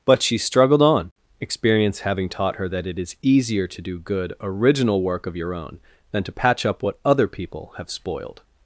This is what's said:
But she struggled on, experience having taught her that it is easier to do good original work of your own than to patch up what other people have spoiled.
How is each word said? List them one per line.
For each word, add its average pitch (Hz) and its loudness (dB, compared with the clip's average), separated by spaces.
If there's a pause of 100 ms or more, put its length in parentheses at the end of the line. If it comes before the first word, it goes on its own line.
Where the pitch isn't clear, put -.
But 131 4
she 117 -2
struggled 131 4
on, 147 4 (280)
experience 107 0
having 95 -2
taught 95 -4
her 95 -6
that 90 -6
it 87 -8
is 90 -8
easier 113 2
to - -14
do 90 -8
good 92 -4
original 110 2
work 90 -4
of 85 -8
your 87 -6
own 82 -10 (320)
than 101 -2
to - -8
patch - 0
up 104 -2
what 101 -4
other 135 4
people 82 -12
have 85 -12
spoiled. - -10 (240)